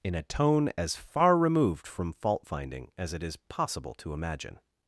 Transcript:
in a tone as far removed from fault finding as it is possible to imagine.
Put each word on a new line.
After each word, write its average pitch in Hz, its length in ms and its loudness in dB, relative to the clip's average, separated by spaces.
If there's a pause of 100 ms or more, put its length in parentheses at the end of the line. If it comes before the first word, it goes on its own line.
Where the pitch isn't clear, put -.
in 90 120 -2
a 80 80 -2
tone 147 540 2
as 85 180 -2
far 175 420 4
removed 160 480 4
from 85 280 -4
fault - 340 -2
finding 67 520 -8
as 85 160 -6
it 82 100 -6
is 82 140 -6
possible - 580 -6
to - 180 -10
imagine. 78 460 -8 (280)